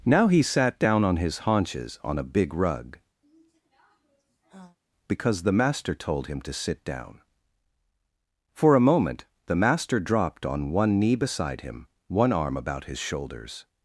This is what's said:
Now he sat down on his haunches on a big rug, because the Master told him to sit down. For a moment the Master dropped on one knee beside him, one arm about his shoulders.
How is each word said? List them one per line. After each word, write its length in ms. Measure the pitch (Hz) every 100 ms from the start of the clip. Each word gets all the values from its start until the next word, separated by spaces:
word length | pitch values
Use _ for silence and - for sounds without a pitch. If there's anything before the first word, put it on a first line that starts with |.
Now 240 | - 160 220
he 140 | 175
sat 380 | 135 151 127 -
down 240 | 113 107
on 140 | 101 87
his 220 | 85 -
haunches 600 | - 107 92 67 58 -
on 140 | 62 73
a 60 |
big 300 | 65 98 82
rug, 440 | 80 92 65 62 - _ _ _ _ _ _ _ _ _ _ _ _ _ _ _ 196 180 _ _ _ -
because 360 | 101 120 98
the 100 | 92
Master 420 | 98 131 143 -
told 320 | 80 - 73 67
him 140 | 71
to 100 | 69
sit 320 | 67 - 78
down. 360 | - 64 55 55 _ _ _ _ _ _ _ _ _ _ _ _ _
For 220 | - 156
a 60 | 135
moment 440 | 123 165 82 62 - _ -
the 80 |
Master 440 | 87 110 160 - 120
dropped 460 | 85 110 85 -
on 260 | 65 71 71
one 280 | 90 107 101
knee 160 | 107
beside 460 | 123 135 - 78 65
him, 260 | 65 58 67 _ _
one 240 | 90 123
arm 240 | 92 73
about 300 | 67 65 67
his 140 | 69 65
shoulders. 680 | - 73 69 60 57 - - _